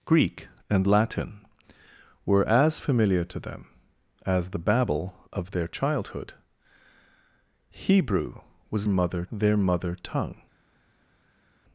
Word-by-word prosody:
Greek 160 -2 +2 0.2
and 95 -1 +2
Latin 105 0 +1 0.8
were 100 0 +4
as 145 +8 +5
familiar 110 - +2
to 90 - -9
them - - -11 0.6
as 90 -1 0
the 95 - -5
babble 90 -3 0
of 95 -1 -6
their 85 -3 -2
childhood. - - -3 1.4
Hebrew 100 - +1 0.3
was 105 -1 -1
mother 90 -3 +1
their 105 -1 +2
mother 90 -3 +1
tongue. 90 - -5
100 Hz, 100 wpm, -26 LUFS, 90-110 Hz, 1.4 s, as